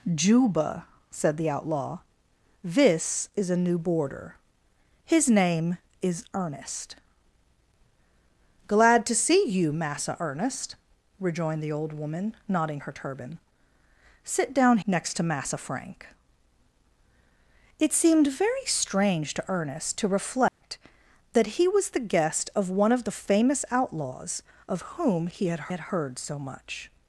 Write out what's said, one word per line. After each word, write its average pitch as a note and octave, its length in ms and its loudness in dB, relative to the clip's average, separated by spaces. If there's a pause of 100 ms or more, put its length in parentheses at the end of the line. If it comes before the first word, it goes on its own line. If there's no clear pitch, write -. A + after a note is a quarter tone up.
(100)
"Juba," E3+ 760 2 (240)
said D3+ 260 0
the D#3+ 120 -2
outlaw, C#3+ 500 -4 (640)
"this F3+ 720 2
is F#3 160 -2
a F3+ 120 2
new F3 140 2
boarder. E3 600 -4 (680)
His D#4+ 240 4
name F3 480 2 (240)
is F3 320 -4
Ernest." - 640 -8 (1700)
"Glad A#3 400 6
to A#3 100 -2
see F4 320 4
you, F3+ 240 2
Massa D3+ 480 -4
Ernest," E3+ 560 -6 (440)
rejoined D#3+ 420 -4
the D3+ 100 -4
old D3+ 220 -6
woman, D#3 420 -6 (120)
nodding D#3 340 -2
her D3+ 100 -10
turban. C#3 480 -12 (840)
"Sit - 320 -4
down B3 300 6
next F3+ 280 -2
to - 80 -4
Massa D3+ 340 -4
Frank." - 500 -12 (1700)
It D4+ 160 2
seemed D#4+ 340 6
very A4+ 380 -2
strange F#3+ 680 0
to - 180 -6
Ernest D#3+ 460 -4
to A3 100 0
reflect - 680 0 (540)
that G#3+ 260 2
he F4 80 4
was G4 240 2
the B3 200 -4
guest D#3+ 440 0
of G3 140 0
one G3+ 240 2
of B3 120 0
the - 140 -6
famous A#3 520 2
outlaws D#3+ 720 -4 (260)
of F3+ 140 -4
whom F3+ 460 -2
he F#3 180 -4
had E3+ 260 -6
had F3 240 -8
heard C#3 260 -4
so D3 220 -10
much. - 540 -12 (160)